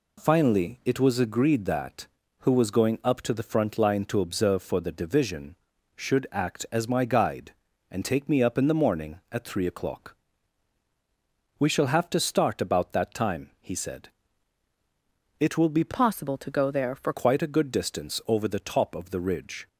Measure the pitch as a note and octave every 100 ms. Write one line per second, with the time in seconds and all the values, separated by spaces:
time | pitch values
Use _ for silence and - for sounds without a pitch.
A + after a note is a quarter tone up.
0 | _ - - E3 C#3 G2+ F2 B2 - A#2+
1 | C3+ A#2+ A#2 A#2 D3 C3+ F#2 D#2 C2 -
2 | - _ _ _ - B2+ A2 A#2 A2 A2
3 | B2+ B2 - A2 - A2+ G#2+ - G#2+ G#2
4 | G2 G#2+ F2 - G#2 F#2+ - F#2+ E2+ D#2+
5 | E2+ C#3+ A#2 D#2 C#2+ - _ _ _ -
6 | - C3+ C3+ G2+ F2+ - - A2+ A2+ B2
7 | B2 B2 F#2 C2+ - _ _ _ _ F#2
8 | - C3+ - C#3+ A#2+ C3+ C#3 D#3+ C#3 E2
9 | D#2 E2 _ A#2 - G2+ F2 - E2 B1+
10 | - _ _ _ _ _ _ _ _ _
11 | _ _ _ _ _ _ D3 - C3+ D#3
12 | - E3+ - - D3+ - F#2 F2+ F2 F#2+
13 | F2+ - A2 E2 C2+ _ - F#2 - C2
14 | - _ _ _ _ _ _ _ _ _
15 | _ _ _ _ D3+ - E3 D#3 D#3+ -
16 | A#3+ - C#3 C3+ - C#3+ C#3 C#3 B2+ C3+
17 | - - - C#3 D#3+ D3+ C#3+ A2+ - -
18 | D2 - - A2 G#2 G2 - C#3 G#2+ E2+
19 | F2 F#2 F2+ E2 - - -